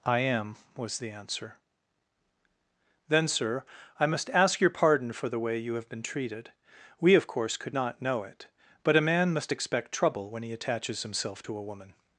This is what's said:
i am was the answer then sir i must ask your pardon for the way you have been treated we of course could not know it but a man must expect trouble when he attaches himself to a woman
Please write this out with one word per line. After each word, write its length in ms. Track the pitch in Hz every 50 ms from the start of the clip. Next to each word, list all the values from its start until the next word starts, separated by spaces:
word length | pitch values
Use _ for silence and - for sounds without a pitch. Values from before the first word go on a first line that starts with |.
| _
i 160 | 123 120 120
am 340 | 131 135 127 113 104 107 107 - - _ _
was 220 | - 120 107 -
the 140 | - 123 110
answer 480 | 104 104 101 - - - 117 113 - _ _ _ _ _ _ _ _ _ _ _ _ _ _ _ _ _ _ _ _ _ _ _ _ _ _ _ _ _ _
then 200 | - 151 156 160
sir 360 | 151 - - 127 110 117 135 - - - - - - _ -
i 80 | 151
must 240 | 151 160 147 - -
ask 280 | - 180 190 190 - -
your 120 | 196 170
pardon 400 | - - 175 156 151 135 123 117
for 180 | 117 - - 120
the 100 | 120 117
way 200 | 113 113 113 113
you 160 | 113 117 117
have 140 | 117 113 _
been 120 | 117 113
treated 500 | 113 - - 147 131 113 107 110 117 - _ _ _ _ - - - - - _
we 140 | 165 180 196
of 140 | 165 -
course 280 | - - 123 113 113 -
could 200 | - - 127
not 300 | 131 135 127 120 - _
know 200 | 127 131 131 113
it 240 | 98 110 - _ - - _ _ _ _ _ _ _
but 120 | 156 151
a 120 | 156 151 156
man 240 | 165 175 180 180
must 200 | 165 151 - -
expect 420 | 139 - - - 131 123 - -
trouble 360 | - - - 156 139 104 98 104
when 140 | 113 113
he 100 | 113 113
attaches 480 | 113 113 - - 120 110 - - 113 -
himself 420 | - 110 101 - - 110 98 -
to 140 | - - 110
a 60 | 104
woman 300 | 101 104 104 98 95 95 90 _ _ _ _